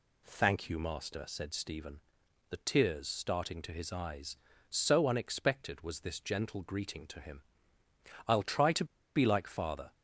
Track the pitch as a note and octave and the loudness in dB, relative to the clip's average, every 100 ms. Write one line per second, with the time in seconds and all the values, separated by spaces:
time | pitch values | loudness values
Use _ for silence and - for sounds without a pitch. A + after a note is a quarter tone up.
0 | _ _ - - G2+ G2 - E2 D#2+ D2+ | _ _ -20 2 4 4 -2 -4 -2 -4
1 | - - C#2 - D2+ - - D#2 D2+ D2 | -6 -8 -8 -8 -6 -6 -6 -6 -8 -12
2 | _ _ _ _ _ - - D3+ G#2 D2+ | _ _ _ _ _ -6 2 4 4 2
3 | C#2 - - F2+ F2 E2 D#2+ E2 E2 F2+ | -6 -6 -2 -2 -2 -8 -8 -8 -6 -4
4 | F2 C#2+ D2+ - _ _ _ - - D#3 | -6 -8 -12 -14 _ _ _ -2 4 6
5 | C#3+ A#2+ - - C#3+ C3+ - D2 E2 D#2+ | 6 2 -2 0 0 0 -8 -8 -6 -6
6 | F2+ - - G2+ A2 G2+ F2 G2 G2+ - | -6 -6 -2 -2 -2 -4 -4 -4 -4 -8
7 | D#2 D2+ D2+ C#2+ _ _ _ _ _ _ | -12 -12 -12 -14 _ _ _ _ _ _
8 | - - - A2+ - - D3 E3 E3 _ | -20 -10 2 2 2 4 4 4 -2 _
9 | _ D#3 A#2+ G2+ - - E2 C#2+ C2+ _ | _ 4 6 6 2 -4 -2 -4 -8 _